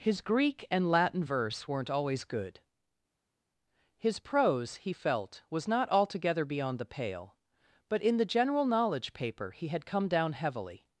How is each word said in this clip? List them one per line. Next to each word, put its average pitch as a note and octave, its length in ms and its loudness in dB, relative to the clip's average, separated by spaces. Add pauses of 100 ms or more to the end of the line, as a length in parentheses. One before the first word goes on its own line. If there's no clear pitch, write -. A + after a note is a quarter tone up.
His G#3+ 200 0
Greek C#4 500 2
and F#3 180 2
Latin E3+ 340 4
verse B2 460 -2
weren't C3+ 220 -4
always C#3 340 0
good; G2 380 -6 (1400)
his A3 200 -2
prose, D#3 600 2
he - 160 -6
felt, A#2+ 580 -2
was D#3+ 160 -4
not A#3 240 0
altogether E3+ 540 2
beyond C#3 340 -2
the A#2+ 60 -6
pale; F#2+ 520 -8 (520)
but G#3+ 120 -2
in A#3 160 2
the A3+ 80 2
General C4+ 400 2
Knowledge A3+ 480 0
paper A2 380 -6
he - 160 -10
had D#3 180 -4
come G3 220 -2
down E3 280 0
heavily. B2 520 -6 (140)